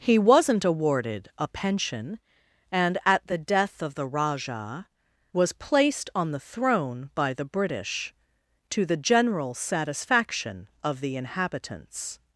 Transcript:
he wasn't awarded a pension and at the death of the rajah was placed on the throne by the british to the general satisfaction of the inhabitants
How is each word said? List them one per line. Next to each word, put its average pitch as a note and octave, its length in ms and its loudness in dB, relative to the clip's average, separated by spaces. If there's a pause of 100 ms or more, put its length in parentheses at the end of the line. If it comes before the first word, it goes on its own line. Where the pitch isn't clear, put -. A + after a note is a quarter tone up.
he A3+ 140 6
wasn't A3+ 480 6
awarded C3+ 720 0
a D3 100 -2
pension F#3+ 720 -4 (520)
and F3+ 340 2
at F#3+ 220 4
the F#3 100 -2
death G3 460 0
of D3 100 -6
the C#3 140 -4
rajah C3+ 800 -4 (460)
was F3+ 180 2
placed - 640 0
on E3 180 -2
the C#3+ 60 -4
throne C#3+ 760 -2
by C#3 180 0
the C#3+ 120 -6
british D3+ 680 -4 (560)
to G3+ 160 0
the E3 100 0
general F3 600 2
satisfaction D3+ 1120 -4 (140)
of C#3+ 180 -2
the C3+ 160 -4
inhabitants - 1000 -8 (160)